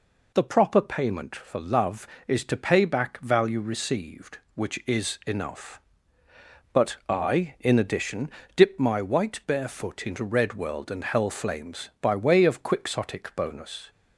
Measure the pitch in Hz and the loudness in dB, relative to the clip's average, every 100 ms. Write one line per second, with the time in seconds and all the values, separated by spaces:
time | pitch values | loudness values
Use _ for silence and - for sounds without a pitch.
0 | _ _ _ - - - 202 202 - - | _ _ _ 0 2 4 6 4 2 -4
1 | 123 90 - - - 92 82 123 95 107 | -2 -2 -6 -14 -10 -8 0 2 2 -4
2 | - - - 123 - 123 - 180 196 131 | -14 -16 -4 -2 -2 -6 2 4 4 0
3 | 123 - 123 120 113 113 107 113 - 117 | -2 -6 2 2 2 -2 -4 -6 -2 -4
4 | 80 80 - - _ - 107 - - 113 | -4 -16 -18 -20 _ -6 -6 -4 -2 -2
5 | 98 - - 101 78 - - - _ _ | -2 -6 -4 -4 -4 -8 -18 -20 _ _
6 | _ _ _ - - - _ 131 117 - | _ _ _ -20 -20 -20 _ 2 2 -2
7 | - 95 82 139 175 - 127 120 101 104 | -4 0 2 0 0 -2 4 4 4 -2
8 | - 101 151 - - - 196 - 127 107 | -4 -6 -8 -10 -12 4 4 4 0 0
9 | 95 143 214 - - 139 131 - - - | 0 0 0 -6 -4 -4 -4 -8 -10 -8
10 | 107 90 107 120 110 - 80 76 73 95 | -10 -6 0 2 0 -2 -6 -6 -8 -8
11 | - 117 104 - 107 78 80 82 - _ | 0 0 0 -2 -4 -4 -8 -14 -16 _
12 | 117 101 123 180 175 127 - 175 - - | 0 2 4 6 6 4 -2 -2 -2 -6
13 | - 98 - - 80 76 - - - _ | -6 -10 -8 -4 -4 -6 -14 -16 -18 _
14 | _ | _